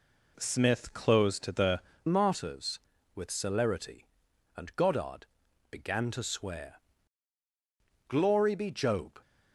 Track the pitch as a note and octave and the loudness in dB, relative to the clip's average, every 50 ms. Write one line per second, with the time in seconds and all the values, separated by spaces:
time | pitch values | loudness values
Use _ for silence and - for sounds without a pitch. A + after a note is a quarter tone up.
0 | _ _ _ _ _ _ _ - - - - B2+ B2 B2 A#2+ - - - - - | _ _ _ _ _ _ _ -10 -8 -4 0 4 4 4 4 2 -2 -16 -16 -2
1 | - - A2+ A2 G#2 G2+ G2 - - - F#2 - G2 F#2 F2+ F2+ - - _ _ | 4 6 8 8 6 4 2 -2 -8 -6 0 2 2 2 2 0 -4 -16 _ _
2 | _ E3 F3 G3 G#3 G3 F3 - - - C#2 C2+ - - - - _ _ _ _ | _ 0 2 2 2 2 0 -2 -6 -10 -10 -8 -8 -8 -10 -10 _ _ _ _
3 | _ _ _ - F2 - - - - G2 G2 A2 A#2+ A2+ G2 E2 - - A#1+ A#1+ | _ _ _ -12 -10 -8 -6 -6 -4 -2 0 0 0 0 0 -2 -6 -14 -16 -20
4 | _ _ _ _ _ _ _ _ _ _ _ - F2 F2 _ - E3+ F#3+ D#3+ A2+ | _ _ _ _ _ _ _ _ _ _ _ -14 -14 -12 _ 0 0 2 2 0
5 | D2+ C2+ C2+ - - _ _ _ _ _ _ _ _ _ - - - - F#2+ A2 | -4 -6 -10 -14 -20 _ _ _ _ _ _ _ _ _ -18 -12 -6 -4 -2 -2
6 | A#2+ A#2+ A2+ B2 A2 - - - - F#2+ F2 D#2+ D2 C#2 - - _ _ _ _ | -2 -2 -4 -6 -6 -6 -8 -8 -8 -8 -8 -10 -12 -14 -18 -20 _ _ _ _
7 | _ _ _ _ _ _ _ _ _ _ _ _ _ _ _ _ _ _ _ _ | _ _ _ _ _ _ _ _ _ _ _ _ _ _ _ _ _ _ _ _
8 | _ _ B2+ C#3+ F3+ G3+ G#3 G#3 G#3 G#3 G#3 F3+ G#3 G3 C3+ - - A#2+ G#2+ - | _ _ 0 2 2 4 4 4 2 2 0 -2 -6 -8 -4 -2 0 0 0 0
9 | - - _ - _ _ _ _ _ _ | -2 -8 _ -20 _ _ _ _ _ _